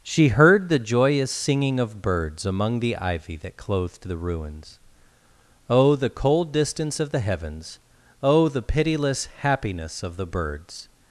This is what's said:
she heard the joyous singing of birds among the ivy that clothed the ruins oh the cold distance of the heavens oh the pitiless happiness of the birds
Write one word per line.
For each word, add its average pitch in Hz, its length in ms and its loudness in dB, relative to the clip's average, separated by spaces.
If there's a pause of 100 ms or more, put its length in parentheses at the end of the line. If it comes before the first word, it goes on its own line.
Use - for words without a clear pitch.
she 151 260 4
heard 175 400 6
the 156 100 2
joyous 127 520 2
singing 139 480 0
of 110 220 -4
birds 82 440 -2
among 104 340 -2
the 117 180 -2
ivy 85 400 -6
that - 200 -14
clothed 92 500 -4
the 90 100 -6
ruins 80 640 -8 (920)
oh 135 260 6
the 131 140 -2
cold 151 420 0
distance 151 480 -2
of 143 120 -2
the 151 80 -2
heavens 82 580 -6 (460)
oh 156 260 4
the 135 140 -4
pitiless 147 640 -2 (140)
happiness 98 600 -2
of 87 160 -8
the 95 80 -4
birds 82 640 -6 (200)